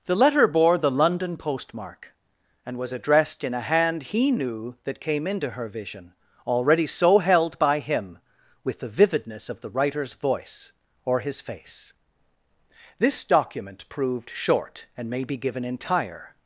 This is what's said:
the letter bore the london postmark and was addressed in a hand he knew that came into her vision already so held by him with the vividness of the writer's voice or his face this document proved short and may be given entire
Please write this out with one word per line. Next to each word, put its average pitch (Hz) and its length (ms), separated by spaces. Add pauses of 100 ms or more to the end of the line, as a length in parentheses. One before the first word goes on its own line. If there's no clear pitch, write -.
the 180 100
letter 277 320
bore 165 320
the 151 100
london 170 480
postmark 117 760 (500)
and 123 120
was 123 140
addressed 147 520
in 127 100
a 123 80
hand 165 420
he 254 280
knew 123 520
that 135 160
came 151 280
into 175 240
her 113 160
vision 101 460 (340)
already 139 400
so 180 320
held 165 400
by 147 200
him 113 380 (460)
with 123 160
the 117 100
vividness 123 580
of 117 140
the 110 80
writer's 135 460
voice - 580 (320)
or 127 140
his 135 200
face - 540 (1040)
this 269 260
document 117 680
proved 127 400
short - 580 (100)
and 117 120
may 127 140
be 131 140
given 123 260
entire 123 720 (100)